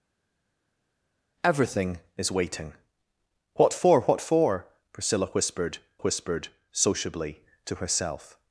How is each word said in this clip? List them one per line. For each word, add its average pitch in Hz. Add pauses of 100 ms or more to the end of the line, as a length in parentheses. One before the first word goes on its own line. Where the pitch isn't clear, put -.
(1400)
"Everything 110 (180)
is 95
waiting. 85 (800)
What -
for? 170
what -
for?" 143 (240)
Priscilla 98
whispered 90 (200)
whispered - (260)
sociably 82 (220)
to 95
herself. 85 (120)